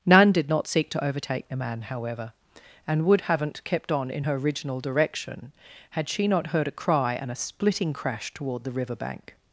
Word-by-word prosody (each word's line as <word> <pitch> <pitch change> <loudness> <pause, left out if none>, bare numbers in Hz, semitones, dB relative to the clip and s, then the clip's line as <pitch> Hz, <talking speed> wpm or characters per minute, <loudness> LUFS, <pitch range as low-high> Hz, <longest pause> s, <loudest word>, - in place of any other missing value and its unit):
Nan 190 +3 +11
did 165 -6 +1
not 155 -1 +1
seek 160 -2 +2
to - - -2
overtake 140 -2 -3
the 130 - -6
man, 115 -3 -5
however, 115 -1 -6 0.5
and 155 +1 +1
would 200 +1 +7
haven't 150 -4 -1
kept 170 -2 -2
on 135 -4 0
in 140 +2 -5
her 145 -1 0
original 140 -1 -2
direction, 140 -1 -1 0.4
had 160 -2 -3
she 205 -1 +1
not 175 -4 +2
heard 155 -3 +1
a - - -7
cry 140 -8 +1
and 135 -1 -6
a - - -5
splitting 195 +2 0
crash 130 -6 -5
toward 130 -4 -6
the 135 - -4
river 125 -1 -3
bank. 60 - -9
145 Hz, 200 wpm, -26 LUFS, 130-160 Hz, 0.5 s, Nan